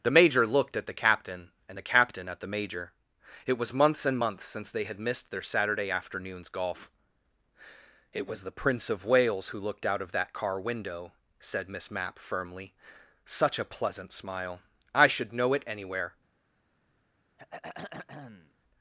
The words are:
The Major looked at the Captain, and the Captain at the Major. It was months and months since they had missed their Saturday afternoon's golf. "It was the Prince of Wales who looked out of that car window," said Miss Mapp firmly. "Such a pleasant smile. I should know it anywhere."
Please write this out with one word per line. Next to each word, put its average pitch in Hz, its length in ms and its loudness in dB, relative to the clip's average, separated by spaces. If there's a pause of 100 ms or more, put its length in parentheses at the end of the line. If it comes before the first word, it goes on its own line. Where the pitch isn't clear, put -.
The 120 80 2
Major 135 360 8
looked 131 280 2
at 107 120 -2
the 101 60 -8
Captain, 95 580 2 (180)
and 98 100 -10
the 95 60 -12
Captain 107 460 4
at 90 100 -8
the 95 80 -8
Major. 98 460 -6 (520)
It 127 120 2
was 117 160 -4
months 147 320 4
and 131 140 2
months 113 280 -2
since - 260 -6
they 110 140 -4
had 101 160 -8
missed 120 300 -4
their 95 120 -6
Saturday 104 480 0
afternoon's 92 600 -6
golf. 92 400 -4 (1200)
"It 98 140 -4
was 98 160 -8
the 92 100 -8
Prince 127 380 0
of 98 160 -2
Wales 117 420 6
who 107 120 -6
looked 101 260 -4
out 98 160 0
of 90 100 -8
that 92 220 -2
car 98 260 -2
window," 92 520 -6 (280)
said 95 300 -6
Miss 95 200 -8
Mapp 92 280 -6
firmly. 92 560 -8 (500)
"Such - 340 2
a 110 60 -2
pleasant 98 480 -4
smile. 92 480 -8 (320)
I 143 140 8
should 113 240 -2
know 123 220 2
it 139 120 0
anywhere." 95 500 -6 (2750)